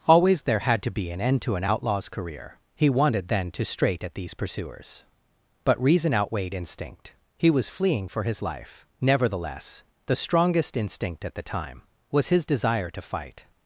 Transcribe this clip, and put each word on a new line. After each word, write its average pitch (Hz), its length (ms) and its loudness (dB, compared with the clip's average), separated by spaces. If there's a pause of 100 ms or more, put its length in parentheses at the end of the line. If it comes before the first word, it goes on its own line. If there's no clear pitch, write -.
Always 170 360 6
there 113 160 2
had 117 240 2
to 110 80 -2
be 90 200 -4
an 90 100 -4
end 127 220 2
to 107 120 0
an 87 80 -2
outlaw's 101 460 0
career. 82 480 -8 (180)
He 151 140 4
wanted 123 380 2
then 90 240 0
to 113 140 -4
straight - 380 -2
at 87 120 -8
these 90 180 -6
pursuers. - 720 -8 (580)
But 120 180 2
reason 151 320 4
outweighed 101 420 0
instinct. - 580 -8 (240)
He 165 140 6
was 135 180 2
fleeing 143 380 -2
for 107 160 -4
his 110 180 -2
life; 73 460 -8 (120)
nevertheless, 101 840 0 (240)
the 131 80 2
strongest 170 600 2
instinct 101 480 -4
at 90 120 -8
the 85 80 -6
time 73 400 -8 (260)
was 143 200 2
his 175 180 2
desire 113 420 0
to 101 120 -10
fight. 73 440 -10 (200)